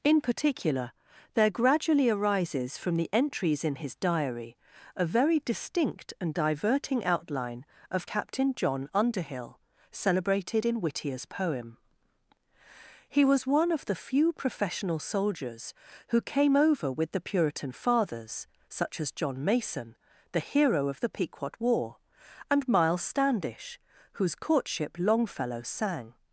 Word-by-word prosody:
In 305 +1 +7
particular 200 - 0 0.4
there 215 -1 +5
gradually 280 - +4
arises 190 - 0
from 175 -2 -2
the 165 -1 0
entries 205 - +1
in 155 -3 0
his 140 -4 -8
diary 130 -10 -2 0.4
a 180 - +1
very 270 - +3
distinct 290 +5 -3
and 170 -4 -2
diverting 205 - +1
outline 135 -8 -2 0.3
of 185 -1 -2
Captain 265 +5 -1
John 135 - -1
Underhill, 185 - -1 0.3
celebrated 195 +4 +1
in 235 -1 +1
Whittier's 140 -5 -3
poem. 125 -11 -4 1.3
He 285 0 +5
was 270 -1 +4
one 310 +5 +4
of 320 -4 -2
the 200 - 0
few 290 - +2
professional 195 - -2
soldiers 165 - -3 0.4
who 235 0 +4
came 285 +1 +3
over 285 - +4
with 160 +4 -2
the 190 - -2
Puritan 155 -7 -1
fathers, 125 - -1 0.2
such - - -4
as 145 -3 -1
John 135 -4 -4
Mason, 200 - -1 0.3
the 170 -3 -1
hero 240 - +3
of 140 - -7
the 235 - 0
Pequot 155 -8 -5
War, 240 +1 0 0.5
and 285 -2 +2
Miles 170 -4 +4
Standish, 275 - -1 0.3
whose 180 -6 0
Courtship 240 - 0
Longfellow 175 - 0
sang. 140 - -4
190 Hz, 130 wpm, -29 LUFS, -, 1.3 s, In